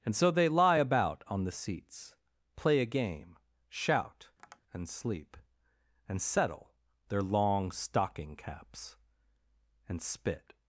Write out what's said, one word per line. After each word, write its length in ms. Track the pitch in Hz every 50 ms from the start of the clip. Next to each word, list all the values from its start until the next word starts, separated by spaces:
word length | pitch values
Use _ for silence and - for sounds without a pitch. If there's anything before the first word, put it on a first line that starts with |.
| _
And 120 | 117 107
so 160 | - 170 180
they 180 | 165 175 170 160
lie 280 | 151 170 180 180 170
about 480 | 151 143 127 135 123 101 82 73 - -
on 160 | - 101 98 92
the 80 | 92
seats, 640 | - - - - 90 - - _ - - - - _ _ _ _ _ _ _ _ _
play 240 | - - 160 151 139
a 60 | 123
game, 520 | 117 127 135 123 98 82 71 73 87 87 _ _ _ _ _ _
shout, 600 | _ - - - - 156 117 - - - _ - - _ _ - _ - _ _ _
and 160 | - 90 87 85
sleep, 480 | - - - 120 104 82 73 _ - - - _ _ _ _ _ _ _ _ _ _ _ _ -
and 120 | 95 92
settle 520 | - - - 202 165 95 76 - - _ _ _ _ _ _ _ _ _
their 140 | 101 101
long 480 | 98 92 101 104 104 101 101 98 95 95
stocking 640 | - - - - - 113 95 - _ - 76 76 76
caps: 640 | - - - 76 80 - _ - - - - - _ _ _ _ _ _ _ _ _ _ _ _ _ _ _ _ _ _
and 140 | - 90 82
spit. 540 | - - - - _ 104 80 - _ - - _ _